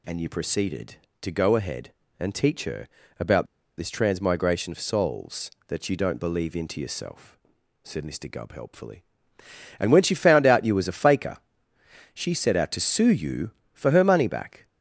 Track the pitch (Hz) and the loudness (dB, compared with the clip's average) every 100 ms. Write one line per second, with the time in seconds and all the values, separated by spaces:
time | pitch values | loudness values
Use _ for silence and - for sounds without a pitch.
0 | - 85 80 85 76 104 101 64 57 - | -8 -6 -6 -6 -4 -4 -4 -6 -12 -20
1 | _ _ - 80 95 113 95 62 60 _ | _ _ -8 0 2 2 -2 -8 -12 _
2 | _ _ 92 - 143 151 - 53 53 _ | _ _ -8 0 0 0 -8 -10 -14 _
3 | _ _ 85 95 - _ _ - 85 - | _ _ 2 2 2 _ _ -12 -10 -2
4 | 110 92 95 87 90 87 - 85 - 107 | -2 0 0 0 0 -2 -4 -10 -4 -2
5 | 87 55 50 - - _ _ 82 - 92 | -2 -4 -12 -14 -16 _ _ -8 -4 -2
6 | 95 62 85 87 82 85 82 - 64 - | -2 -2 -4 -2 -4 -6 -8 -8 -8 -10
7 | 50 50 - _ _ _ _ _ - 80 | -12 -16 -20 _ _ _ _ _ -10 -10
8 | 73 71 71 - 57 - 58 - 57 69 | -10 -12 -12 -12 -12 -14 -16 -16 -16 -16
9 | _ _ _ _ - - - - 104 160 | _ _ _ _ -20 -20 -20 -4 6 6
10 | 185 175 180 151 135 120 113 98 90 - | 6 2 6 6 6 4 4 0 0 2
11 | 143 143 - - _ _ _ _ _ - | 4 4 -2 -12 _ _ _ _ _ -20
12 | - - - 170 120 87 78 - - - | -20 -8 -6 0 0 2 0 -4 -4 2
13 | 233 151 73 64 95 _ _ _ 139 170 | 4 4 0 -4 -6 _ _ _ 4 4
14 | 190 180 110 60 - - _ _ | 6 4 2 -2 -10 -20 _ _